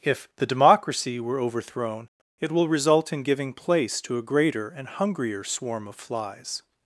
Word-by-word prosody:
If - - -1
the - - -1
Democracy 120 -1 +5
were 120 +3 -3
overthrown, 115 -1 -5 0.3
it 160 - -3
will 170 +1 +3
result 160 +1 +4
in 150 - -4
giving 140 -1 -1
place 170 +5 0
to 125 - -5
a 120 - -4
greater 140 -3 +1
and 135 +4 -13
hungrier 130 - -3
swarm 115 -3 -5
of 100 - -15
flies. - - -7
130 Hz, 165 wpm, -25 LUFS, 115-155 Hz, 0.3 s, Democracy